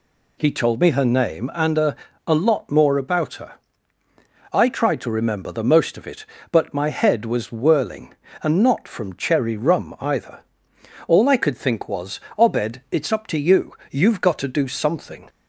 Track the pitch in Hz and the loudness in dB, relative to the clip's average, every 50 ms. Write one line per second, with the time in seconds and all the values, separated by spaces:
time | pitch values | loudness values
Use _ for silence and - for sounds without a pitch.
0 | _ _ _ _ _ _ _ _ - 151 147 - 127 120 113 117 170 175 131 135 | _ _ _ _ _ _ _ _ -2 -2 0 0 0 0 2 2 2 2 2 2
1 | 135 120 120 131 123 90 78 82 110 135 - 165 160 160 156 156 156 151 - - | 2 2 2 2 0 -2 -4 -6 -8 -8 -4 -2 -2 0 0 0 0 -2 -2 -6
2 | - _ _ _ _ - 160 156 185 233 214 - - - 143 151 156 143 139 139 | -18 _ _ _ _ 0 0 2 2 0 0 -2 -4 0 2 2 4 4 2 -2
3 | 131 135 180 175 151 - - - 80 76 - _ _ _ _ _ _ _ _ _ | -2 -2 -2 -4 -4 -6 -8 -16 -16 -16 -18 _ _ _ _ _ _ _ _ _
4 | _ _ _ _ _ _ _ _ _ _ - 165 233 254 254 - 240 214 165 127 | _ _ _ _ _ _ _ _ _ _ 2 2 2 2 2 0 0 0 0 -2
5 | - 123 110 113 113 117 107 98 80 85 87 - 107 120 151 165 - - - - | -4 -4 -2 0 0 -2 -2 -4 -6 -8 -6 -2 2 4 4 4 4 0 -8 -12
6 | - - - - - _ - - - _ - 165 151 - - 143 147 151 135 - | -14 -14 -14 -14 -18 _ -20 -20 -14 _ 2 2 2 2 -4 -4 -4 -4 -2 0
7 | - 214 139 110 110 110 120 120 107 - 120 110 120 156 160 143 123 90 76 67 | 2 2 2 0 -4 -4 -4 -4 -4 -6 -8 0 2 2 4 4 0 -4 -8 -14
8 | 64 - - _ _ - - - - 156 156 180 226 254 196 - _ - - - | -16 -20 -20 _ _ -20 -16 -6 -2 0 2 4 4 2 2 0 _ -16 -10 -10
9 | 110 95 92 _ - - 170 151 120 117 113 104 113 143 185 139 90 76 - _ | -8 -10 -8 _ -2 0 0 0 0 -2 -4 -2 2 2 2 2 0 -8 -12 _
10 | - 147 143 117 - - - - _ _ _ _ _ _ _ _ - - - - | -4 -4 -4 -4 -6 -10 -20 -20 _ _ _ _ _ _ _ _ -20 -20 -20 -18
11 | - - 165 185 233 277 277 240 - 156 123 - - 135 117 107 - - 104 90 | 0 2 4 4 6 4 2 2 2 -2 -4 -2 -2 -2 -2 -2 -4 -6 -6 -6
12 | 90 95 - - - - - - 226 226 147 120 104 113 117 - _ _ - 156 | -6 -10 -12 -14 -16 -16 2 2 2 4 4 0 -2 -2 -6 -10 _ _ -6 -4
13 | 151 - 220 214 214 - - 151 143 165 190 170 - - - _ - _ - 139 | -2 -2 -4 -4 -4 -4 -4 -2 4 4 4 4 4 -4 -14 _ -20 _ -2 2
14 | 165 226 220 180 - 185 151 - - 135 127 151 139 131 - - - 147 170 151 | 2 2 2 2 0 0 0 0 -6 -4 -2 -2 -2 -2 -4 -2 -2 -2 -2 -2
15 | - - 160 - 87 - _ _ _ | -8 -14 -16 -16 -16 -20 _ _ _